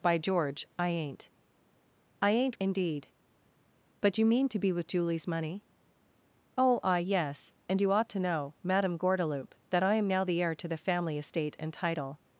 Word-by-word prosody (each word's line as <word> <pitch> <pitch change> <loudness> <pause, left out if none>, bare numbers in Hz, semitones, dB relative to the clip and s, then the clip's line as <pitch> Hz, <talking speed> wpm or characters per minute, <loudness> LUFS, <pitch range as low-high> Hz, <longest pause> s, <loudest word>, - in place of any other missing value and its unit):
"By 175 -2 +4
George, 160 -4 0
I 175 0 +2
ain't. 160 -5 -5 0.9
I 200 - +5
ain't 250 +3 +2
indeed." 185 -7 -1 0.9
"But 200 -1 +3
you 220 - +5
mean 245 +4 +5
to 215 -3 -2
be 195 0 +2
with 175 -2 -3
Julie's 170 -2 -1
money?" 165 +3 -4 0.9
"Oh 255 -1 +5
ah 185 -1 +3
yes; 175 -5 -1 0.2
and 190 +2 +1
you 195 -1 +4
ought 215 +3 +3
to 195 - -3
know, 155 -6 -1
Madame 190 0 +2
Gordeloup, 170 -6 0 0.2
that 180 0 +3
I 200 +3 +4
am 215 -2 +2
now 190 0 +2
the 175 -2 0
heir 165 -2 +1
to 170 - -7
the 165 - -2
family 170 -2 -1
estate 150 0 -4
and 155 +1 -6
title." 155 -5 -3
175 Hz, 180 wpm, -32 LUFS, 160-195 Hz, 0.9 s, I